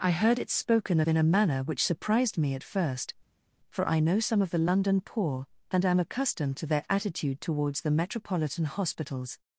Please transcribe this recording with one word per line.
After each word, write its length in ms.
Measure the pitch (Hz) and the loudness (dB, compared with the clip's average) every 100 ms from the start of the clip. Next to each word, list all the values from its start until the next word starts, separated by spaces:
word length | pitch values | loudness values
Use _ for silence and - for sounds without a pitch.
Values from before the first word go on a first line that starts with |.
I 60 | 185 | 0
heard 300 | 165 220 240 | 2 2 2
it 120 | 233 | -2
spoken 520 | - - 226 - 165 | -6 0 0 4 2
of 100 | 160 | 4
in 80 | 160 | 4
a 80 | |
manner 400 | 160 190 202 135 | 4 4 2 0
which 180 | 135 151 | -2 -4
surprised 540 | - 160 - 226 247 - | -2 -2 0 0 0 0
me 180 | 147 | -2
at 80 | 135 | -2
first, 520 | - 196 160 127 - - _ _ _ _ _ | -4 -2 -2 -2 -8 -14 _ _ _ _ _
for 160 | - 170 | -2 0
I 140 | 160 | 2
know 180 | 156 202 | 2 2
some 220 | - 208 | 0 0
of 100 | 185 | 0
the 80 | 170 | 0
London 400 | 165 190 196 196 | 2 2 2 0
poor 480 | - 240 170 131 139 - _ | -2 -4 -2 -4 -8 -18 _
and 140 | 185 | 0
am 160 | 180 180 | 2 2
accustomed 560 | 170 - 269 - 139 135 | 0 -2 -4 -2 -4 -4
to 100 | 143 | 0
their 180 | 151 - | 0 2
attitude 520 | 196 202 - 143 135 | -2 -2 -4 -4 -2
towards 420 | - 147 147 139 | -2 0 -2 -2
the 80 | 151 | 0
metropolitan 760 | 151 175 233 - 175 156 - | 0 0 -6 -4 -2 -2 -2
hospitals. 760 | 156 - 180 - 147 131 127 - _ | -4 -2 -4 -4 -6 -6 -8 -12 _